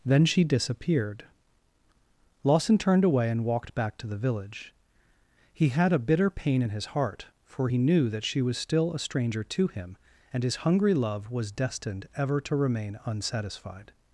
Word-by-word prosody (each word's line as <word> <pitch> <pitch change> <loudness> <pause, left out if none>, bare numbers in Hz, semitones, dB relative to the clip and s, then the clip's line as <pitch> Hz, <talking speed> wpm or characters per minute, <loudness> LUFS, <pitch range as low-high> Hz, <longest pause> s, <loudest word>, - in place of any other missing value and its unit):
Then 135 +4 +6
she 165 +3 +5
disappeared. 125 -5 -1 1.2
Lawson 160 +9 +5
turned 190 -1 +4
away 130 -11 +4
and 115 0 -1
walked 120 0 -3
back 110 -3 -3
to 115 - -10
the 105 -1 -6
village. 105 -3 -5 0.8
He 155 -3 +3
had 175 +7 +3
a 165 - +4
bitter 160 +11 +3
pain 135 -8 0
in 115 - -1
his 105 -1 -5
heart, - - -4 0.2
for 130 -1 -3
he 125 0 0
knew 140 -2 +4
that 110 0 -6
she 140 - 0
was 125 -1 -1
still 160 +2 0
a 155 - -5
stranger 115 -7 -2
to 190 - -1
him 95 - -12 0.4
and 125 -2 -2
his 125 -2 0
hungry 195 +5 +3
love 105 - -2
was 120 -5 -5
destined 110 -4 -5
ever 140 0 0
to 145 +2 -3
remain 110 -7 -2
unsatisfied. 105 -3 -6
125 Hz, 175 wpm, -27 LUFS, 110-155 Hz, 1.2 s, Then